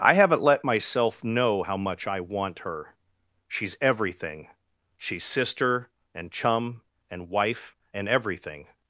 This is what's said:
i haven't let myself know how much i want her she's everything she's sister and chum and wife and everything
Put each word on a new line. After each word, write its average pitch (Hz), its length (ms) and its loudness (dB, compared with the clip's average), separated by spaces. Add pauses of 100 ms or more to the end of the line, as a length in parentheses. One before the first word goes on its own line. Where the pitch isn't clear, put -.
i 156 120 6
haven't 180 260 6
let 143 240 4
myself 117 580 0
know 113 380 2
how 92 180 -2
much 95 300 -4
i 98 140 -4
want 95 380 -4
her 80 360 -10 (540)
she's - 320 -6
everything 95 640 -2 (480)
she's - 300 -8
sister 123 640 -2 (240)
and 85 180 -10
chum 117 520 0 (260)
and 87 200 -10
wife 104 460 -2 (180)
and 101 120 -6
everything 98 600 -4 (220)